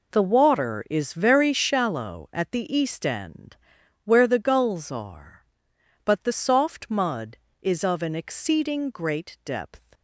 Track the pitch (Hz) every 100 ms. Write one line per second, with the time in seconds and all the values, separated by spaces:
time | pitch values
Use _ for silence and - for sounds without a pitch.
0 | _ 220 185 240 302 220 123 107 - 156
1 | 147 160 214 277 294 269 - 269 240 151
2 | 107 85 73 - 170 240 - 170 269 -
3 | 151 113 92 - - - _ _ _ _
4 | - 226 247 247 269 262 240 175 147 127
5 | 104 80 73 - _ _ _ _ _ _
6 | - 208 - - - 254 311 - - 208
7 | 175 123 110 - _ _ 190 170 190 175
8 | 165 160 - - - 311 302 294 277 -
9 | 165 151 - - - 120 76 - _ _